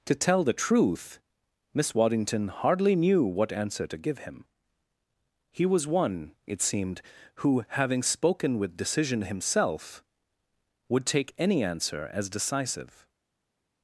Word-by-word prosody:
To 145 - +2
tell 180 +6 +3
the - - +2
truth, 225 - +1 0.5
Miss 150 0 0
Waddington 110 -2 +1
hardly 195 - +2
knew 180 +2 +4
what 100 +4 -1
answer 105 0 -4
to - - -10
give 150 -4 -4
him. - - -15 1.1
He 170 - 0
was 185 -4 +2
one, 125 - -1
it - - -6
seemed, 95 -3 -1 0.3
who, 130 -6 +1
having 130 -2 0
spoken 155 -1 +1
with 100 -4 -4
decision 130 - 0
himself, 95 -1 -2 0.9
would 125 +2 +1
take 140 +2 0
any 175 0 +2
answer 85 -5 -3
as 100 -1 -4
decisive. 105 - -4
125 Hz, 130 wpm, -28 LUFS, 105-160 Hz, 1.1 s, knew